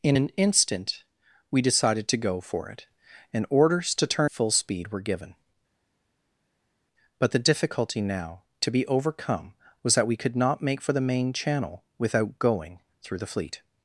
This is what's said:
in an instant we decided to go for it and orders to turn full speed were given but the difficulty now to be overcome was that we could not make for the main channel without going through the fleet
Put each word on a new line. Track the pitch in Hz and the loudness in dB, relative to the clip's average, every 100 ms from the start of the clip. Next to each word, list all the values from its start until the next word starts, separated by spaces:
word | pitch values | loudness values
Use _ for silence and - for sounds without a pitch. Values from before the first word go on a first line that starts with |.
in | 147 | 4
an | 139 143 - | 4 2 2
instant | 196 196 - 95 95 - _ _ _ _ _ | 2 2 0 -2 -6 -10 _ _ _ _ _
we | 135 | 2
decided | 127 - 117 110 104 | 2 2 2 0 -2
to | 113 | -2
go | 110 92 | -2 -4
for | - 85 - | -4 -8 -8
it | - - _ _ - _ | -16 -20 _ _ -20 _
and | 117 - | -6 2
orders | 139 160 175 170 | 4 6 4 -2
to | - - | -2 0
turn | - 147 | 0 0
full | - 110 | 0 0
speed | - - 92 87 | 0 -2 -6 -6
were | 101 | -6
given | 104 92 82 - _ _ _ _ _ _ _ _ _ _ _ _ _ _ _ _ _ _ | -4 -6 -6 -20 _ _ _ _ _ _ _ _ _ _ _ _ _ _ _ _ _ _
but | 127 | 2
the | 127 | 4
difficulty | 120 151 160 - 117 113 | 2 2 0 0 -2 -2
now | 101 95 82 85 _ _ | -2 -2 -6 -12 _ _
to | - | 0
be | 123 - | 0 2
overcome | 131 151 - - 98 90 _ - _ | 0 0 -4 -4 -4 -4 _ -20 _
was | 123 123 | 2 2
that | 113 | 2
we | 113 | 0
could | 131 123 | -2 0
not | 127 147 | 0 0
make | 139 135 | -2 -2
for | - | -2
the | 143 | 0
main | 131 127 127 | 0 0 -2
channel | 131 - 147 85 90 _ _ | -2 -2 -2 -4 -10 _ _
without | 117 113 110 - | 0 0 0 0
going | 123 101 80 90 _ _ | 0 0 -6 -18 _ _
through | - 92 | -10 -8
the | 101 | -6
fleet | 107 76 - _ _ | -6 -6 -12 _ _